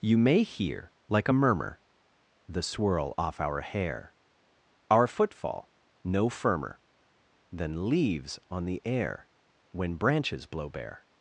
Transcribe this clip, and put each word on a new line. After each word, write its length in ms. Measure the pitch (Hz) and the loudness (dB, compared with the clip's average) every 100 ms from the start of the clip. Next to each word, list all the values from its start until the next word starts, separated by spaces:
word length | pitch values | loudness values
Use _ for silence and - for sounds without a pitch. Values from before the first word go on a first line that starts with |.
You 140 | 107 113 | 4 6
may 240 | 120 180 | 6 4
hear, 500 | 220 - 87 50 - _ _ | 2 -2 -4 -4 -12 _ _
like 180 | 107 104 | 2 4
a 60 | |
murmur, 500 | 131 135 90 52 - _ _ _ _ _ _ - | 4 4 2 -2 -10 _ _ _ _ _ _ -6
The 160 | 87 | -6
swirl 520 | - - 104 87 71 - | -4 0 2 2 0 -2
off 220 | 82 - | -4 -2
our 220 | 76 71 | -2 -2
hair; 520 | - 104 87 57 52 _ _ _ _ _ _ _ _ | -4 -4 -4 -6 -12 _ _ _ _ _ _ _ _
Our 160 | 220 120 | 4 4
footfall; 640 | - 214 - - - - _ _ _ | 2 -2 -2 -8 -8 -12 _ _ _
no 240 | 90 95 113 | -2 0 0
firmer 520 | - 123 85 53 - _ _ _ _ _ _ _ | 0 0 0 -4 -14 _ _ _ _ _ _ _
Than 380 | 85 80 80 98 | -6 -6 -4 -2
leaves 500 | 160 135 76 65 - _ | 0 0 -2 -6 -16 _
on 160 | 90 87 | -6 -4
the 160 | 92 | -4
air 420 | - 127 80 50 - _ _ _ _ | -4 -2 -4 -6 -16 _ _ _ _
When 240 | 90 87 | -4 -4
branches 500 | 82 110 156 139 65 | 0 2 2 -2 -8
blow 240 | - 82 73 | -8 -8 -8
bare. 380 | 69 55 - _ _ | -10 -12 -14 _ _